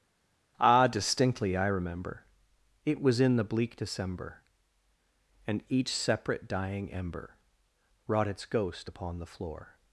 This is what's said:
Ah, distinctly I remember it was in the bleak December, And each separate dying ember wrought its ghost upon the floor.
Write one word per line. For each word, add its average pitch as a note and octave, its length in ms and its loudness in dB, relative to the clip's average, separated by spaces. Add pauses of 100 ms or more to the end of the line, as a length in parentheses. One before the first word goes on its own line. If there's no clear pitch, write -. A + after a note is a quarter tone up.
(600)
Ah, A#2+ 280 8
distinctly A2+ 680 0
I F#2+ 100 2
remember F2 600 -4 (600)
it D3+ 160 -2
was B2+ 180 4
in B2+ 160 6
the A2+ 80 2
bleak A2+ 320 -2
December, F#2 680 -8 (1000)
And G#2+ 220 -2
each C3 220 0
separate - 580 -2
dying G2 440 -4
ember E2 440 -6 (720)
wrought G#2+ 220 2
its - 180 -8
ghost G2+ 440 -4
upon F2 320 -8
the E2 60 -8
floor. - 540 -12 (120)